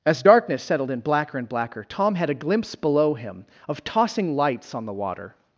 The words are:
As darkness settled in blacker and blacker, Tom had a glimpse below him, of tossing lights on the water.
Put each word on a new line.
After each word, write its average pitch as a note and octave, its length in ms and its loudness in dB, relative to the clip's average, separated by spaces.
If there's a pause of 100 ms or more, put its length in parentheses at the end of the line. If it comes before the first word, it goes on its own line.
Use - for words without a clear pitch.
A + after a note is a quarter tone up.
As D3+ 200 2
darkness G3+ 420 6
settled C#3 280 0
in B2 100 -4
blacker D3 360 -2
and A#2+ 120 -6
blacker, A#2 400 -6
Tom G3+ 260 0
had E3+ 160 -2
a C#3+ 40 0
glimpse E3+ 420 -4
below D3+ 380 2
him, G2+ 300 -12 (220)
of D3+ 160 -6
tossing G#3 540 -2
lights C#3 360 -2
on A#2 120 -8
the G#2+ 80 -8
water. G2 420 -8 (220)